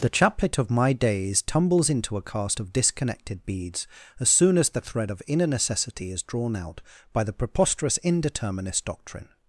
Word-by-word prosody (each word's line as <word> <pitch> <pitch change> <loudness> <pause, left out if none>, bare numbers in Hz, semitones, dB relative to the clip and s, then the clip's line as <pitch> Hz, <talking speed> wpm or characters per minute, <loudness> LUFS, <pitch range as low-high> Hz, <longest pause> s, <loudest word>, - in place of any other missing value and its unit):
The 120 - +2
chaplet 195 - +2
of 130 -4 -1
my 125 +3 +3
days 100 -6 +1
tumbles 170 - +3
into 115 -8 -2
a 100 - -8
cast 100 0 -3
of 100 -5 -9
disconnected 115 -5 -1
beads 90 -3 -6 0.3
as 125 - +4
soon 180 +1 +7
as 165 -5 +4
the 125 - -4
thread 110 -3 -5
of 100 - -9
inner 165 +4 +1
necessity 115 - -1
is 95 -2 -4
drawn 120 -2 -4
out 85 -4 -11 0.3
by 110 - 0
the 110 -1 -5
preposterous 145 - +1
indeterminist 115 - -2
doctrine. - - -11
120 Hz, 175 wpm, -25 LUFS, 100-150 Hz, 0.3 s, soon